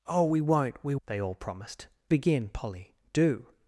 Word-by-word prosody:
"Oh, 175 0 +4
we 160 -1 +3
won't; 150 -5 +2
we!" 140 -1 -1
they 105 -4 -4
all 95 -2 -3
promised. 100 +2 -11 0.2
"Begin, 150 -7 +3
Polly, 100 -2 -10 0.2
do." 155 -6 +2
135 Hz, 165 wpm, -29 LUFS, 100-155 Hz, 0.2 s, Oh